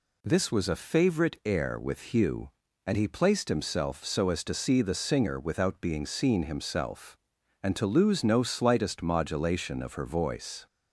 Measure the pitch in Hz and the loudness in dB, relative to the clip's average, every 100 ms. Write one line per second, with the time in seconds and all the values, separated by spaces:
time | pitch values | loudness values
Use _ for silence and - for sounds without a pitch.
0 | _ _ - 180 - 110 95 80 - 165 | _ _ 0 0 2 0 0 -2 2 4
1 | 185 160 165 - 107 90 67 58 65 - | 4 4 0 0 0 0 0 -4 -4 -6
2 | - 117 90 58 60 _ _ _ - 98 | 0 2 2 0 -8 _ _ _ -4 0
3 | 104 - 180 208 - 78 - 90 71 69 | -2 2 2 2 0 -2 -2 -2 -2 -6
4 | - - 92 85 - 82 - 131 95 90 | -6 0 0 0 -4 -4 2 2 2 -2
5 | - 143 95 67 78 78 95 - 90 78 | 0 0 0 -2 -4 0 -2 -2 -4 -2
6 | 71 - 139 101 76 73 - 85 62 - | -4 0 2 2 2 -4 -4 -4 -4 -8
7 | - - _ _ _ _ 98 92 101 127 | -16 -20 _ _ _ _ -4 0 2 4
8 | 208 185 113 117 123 - 120 120 107 - | 4 4 4 2 2 0 2 2 0 -2
9 | 85 85 78 76 82 90 - 67 62 - | 0 0 0 -2 0 -2 -4 -6 -6 -8
10 | 64 82 76 58 - - - _ _ | -4 -2 -2 -4 -10 -16 -18 _ _